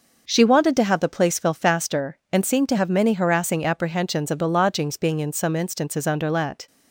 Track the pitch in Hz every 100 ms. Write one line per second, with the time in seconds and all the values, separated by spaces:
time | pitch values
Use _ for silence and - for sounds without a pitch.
0 | _ _ - - 226 269 311 254 208 185
1 | 170 - 175 - 170 160 180 165 - 151
2 | 135 - _ 190 - 254 277 226 185 185
3 | 226 190 175 170 175 165 156 170 165 175
4 | 180 160 147 151 165 175 196 190 147 -
5 | 165 156 151 - 170 160 180 - 147 156
6 | 156 151 156 165 147 - - _ _